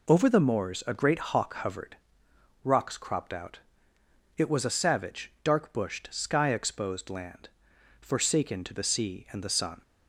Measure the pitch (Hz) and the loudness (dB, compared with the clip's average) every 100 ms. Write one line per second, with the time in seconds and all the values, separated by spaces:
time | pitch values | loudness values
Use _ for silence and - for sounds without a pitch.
0 | - 170 254 226 135 110 92 92 - 117 | 6 6 8 6 6 2 -2 -6 -6 2
1 | 143 160 - 127 - - 104 95 - - | 2 2 0 0 0 -4 -6 -6 -14 -16
2 | _ _ _ _ _ _ 131 131 - - | _ _ _ _ _ _ 2 2 2 -14
3 | - 95 - 90 87 - _ _ _ _ | -6 -6 -6 -10 -10 -16 _ _ _ _
4 | _ _ _ - 151 147 117 - 180 123 | _ _ _ -2 0 2 0 0 2 2
5 | 92 - - _ - 151 - 117 92 - | -2 -12 -16 _ 2 2 0 -4 -4 -6
6 | - - - 151 147 113 - - 98 92 | -10 -10 -2 2 2 0 -2 -4 -4 -6
7 | - 92 90 - - _ _ _ _ _ | -8 -10 -10 -16 -20 _ _ _ _ _
8 | - 131 - 160 131 98 90 - - - | -4 0 2 2 0 -6 -8 -6 -2 -2
9 | 104 92 - 104 95 - 85 82 _ _ | -2 -6 -10 -10 -2 -2 -2 -8 _ _